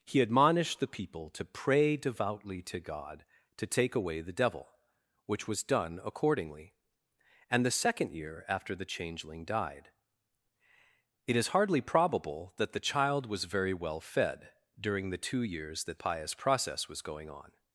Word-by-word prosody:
He 140 - +5
admonished 145 +8 +6
the 135 - +1
people 85 -8 -10
to - - -8
pray 150 +2 +4
devoutly 105 -8 -4
to 90 - -6
God 85 - -10 0.3
to - - -4
take 125 0 +2
away 80 -5 -1
the 90 +3 -11
devil, - - 0 0.6
which 105 +1 -3
'was 105 -1 -1
done 85 -4 0
accordingly; 80 - -1 0.8
and 125 0 +4
the 125 - +3
second 235 - +2
year 80 +2 -10
after 95 0 -2
the 95 +1 -8
changeling 80 -2 -7
died.' 105 -3 -4 1.4
It 125 - +3
is 115 - +4
hardly 185 -7 +4
probable 90 - +1
that - - -1
the - - -2
child 140 -2 +2
was 100 -4 -2
very 95 +1 0
well 80 -3 -5
fed - - -1 0.3
during 100 -2 -1
the 90 - -4
two 125 -2 -1
years 80 -6 -4
that - - -9
pious 80 -2 -3
process - - +1
was - - -7
going 75 +1 -10
on. - - -16
100 Hz, 160 wpm, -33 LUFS, 80-125 Hz, 1.4 s, admonished